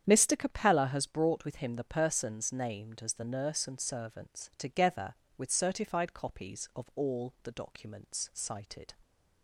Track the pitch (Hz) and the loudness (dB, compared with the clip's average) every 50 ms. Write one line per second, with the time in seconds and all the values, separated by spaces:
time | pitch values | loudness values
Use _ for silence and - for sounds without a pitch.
0 | _ 196 208 - - - 302 - - 269 - - - 208 180 147 135 131 139 139 | _ 8 8 8 8 6 4 0 0 -4 -4 4 6 6 8 8 6 4 2 -2
1 | 139 - - 156 160 165 160 - - 151 - - 139 123 120 120 120 _ - 160 | -2 -2 2 2 4 4 2 2 -4 -8 -6 -4 -6 -4 -4 -6 -8 _ 0 2
2 | 160 160 156 - - 113 107 110 110 - 131 127 127 120 107 101 107 113 110 - | 2 2 2 0 -2 -4 -4 -4 -4 -4 -2 -2 -4 -4 -4 -6 -8 -12 -12 -8
3 | 117 110 - - 113 117 127 131 139 151 156 - - - 135 123 - - 131 120 | -4 -4 -4 -4 -4 -4 -2 -2 -2 -2 -2 -2 -4 -4 -6 -6 -6 -6 -4 -6
4 | 113 110 - - - - _ - - - _ - - 135 _ - 180 180 - - | -8 -8 -10 -14 -16 -14 _ -16 -16 -16 _ -10 -10 -6 _ 4 4 4 4 0
5 | 95 - - _ _ _ _ - - - - - 185 180 190 - 214 - - 175 | -8 -8 -10 _ _ _ _ -10 -4 -2 0 0 2 0 0 -2 -6 -2 -2 -2
6 | 175 - _ - - 123 - - 92 95 104 - - - _ 123 123 - _ 135 | -2 -2 _ -8 -8 -8 -8 -8 -12 -10 -10 -12 -12 -12 _ -12 -12 -10 _ -2
7 | 147 139 127 120 120 127 _ _ _ 120 120 - 101 - _ - - 107 107 101 | 0 0 0 -2 -4 -8 _ _ _ -12 -10 -10 -12 -12 _ -16 -14 -14 -14 -14
8 | 104 _ - - - - _ - - - 113 104 107 _ - - - - - - | -14 _ -6 -6 -6 -6 _ -8 -6 -6 -6 -8 -10 _ -14 -14 -14 -16 -18 -20
9 | _ _ _ _ _ _ _ _ | _ _ _ _ _ _ _ _